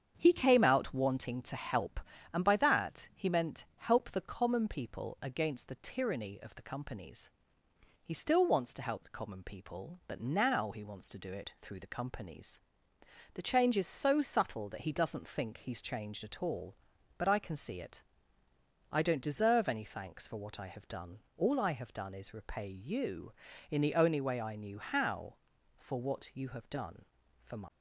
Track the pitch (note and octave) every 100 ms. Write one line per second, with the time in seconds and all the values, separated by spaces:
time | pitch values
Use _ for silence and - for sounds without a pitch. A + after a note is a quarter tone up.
0 | _ _ E4+ F4 C4 B3 D#3+ C3+ - C3
1 | C3 C3 - B2 - A#2 - B2 - -
2 | - - - E3 F#3+ G3+ C#4+ C#3+ F#2 -
3 | - _ F#3+ F3 E3 - - _ - A#3+
4 | - F#3+ - - A#3+ A#3+ A3 - A#2 -
5 | G#2 - C3+ B2+ D#3 B2+ - - - -
6 | B3+ C#3 G#2 G2 A2+ - - C#3 C#3+ G#2+
7 | D#2+ - - _ _ _ _ _ - _
8 | - D#3+ - E4+ F4+ D3+ B2 - B2 G#2
9 | - - G#2 F#2+ - F#2+ - F2+ A2+ F3+
10 | - - A#2+ F3 B3 F#3 G#2+ G#2+ G#2 G2
11 | - G2 F#2+ G2 - - - F#2+ - -
12 | B2 - F#2 D#2 - - _ _ _ _
13 | - - - - - B3+ B3 G#3 F3+ -
14 | C#4 D4 C#4 - - A#2 G#2 - D#3 D3
15 | E3 C#3+ E2 - A2+ - - A#2+ - A#2+
16 | G#2 G#2+ G#2+ - F3 G2+ F2 - _ _
17 | _ _ F3+ G#3 - D3+ - F2 - -
18 | _ _ _ _ _ _ _ _ _ D3+
19 | E3 D3+ D3+ C#3+ A3 A#3 G3+ A2+ G#2 G#2+
20 | F#2+ E2 - G#2+ G#2 - F#2+ G2+ - G2
21 | F2 G2+ _ - G3+ C#4+ G3 B2 A#2+ A#2+
22 | G2 F#2+ F#2+ A2 - - G2+ F#2+ A#2 A#3+
23 | A3+ E2+ - - - - - D3 D3 -
24 | E3 D3+ C3+ B2 A2 G#2+ G#2 G2+ - C#4+
25 | G3 F2+ E2+ - _ _ _ _ - B2+
26 | C3 - - C3 C3 B2 - C#3+ F2 -
27 | - _ _ _ - A2+ F#2 _